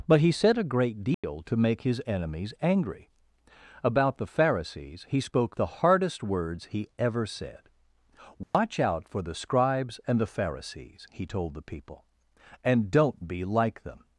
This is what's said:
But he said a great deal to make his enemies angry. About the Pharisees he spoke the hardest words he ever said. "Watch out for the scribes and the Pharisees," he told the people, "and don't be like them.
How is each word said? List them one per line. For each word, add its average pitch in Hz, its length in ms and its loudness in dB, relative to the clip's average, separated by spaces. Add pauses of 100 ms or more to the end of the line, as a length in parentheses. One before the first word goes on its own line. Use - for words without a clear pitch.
But 156 140 8
he 170 100 6
said 226 260 4
a 233 60 0
great 120 400 0
deal 82 400 -4
to - 120 -2
make 113 260 4
his 123 240 -2
enemies 90 560 -4
angry. 175 480 0 (760)
About 135 340 2
the 101 100 -4
Pharisees 87 840 -2
he 135 120 2
spoke 123 360 0
the - 240 -2
hardest 185 420 4
words 87 440 -4
he 104 220 -6 (100)
ever 117 280 0
said. - 440 -12 (680)
"Watch - 420 -2
out 90 280 0
for 101 140 -4
the 82 120 -8
scribes 131 760 0
and 120 120 4
the 110 60 2
Pharisees," 76 840 -8
he 92 140 -8
told 85 280 -4
the 76 80 -10
people, - 440 -16 (580)
"and 120 260 2
don't 127 380 2
be 90 160 -6
like 110 380 0
them. 65 240 -16 (120)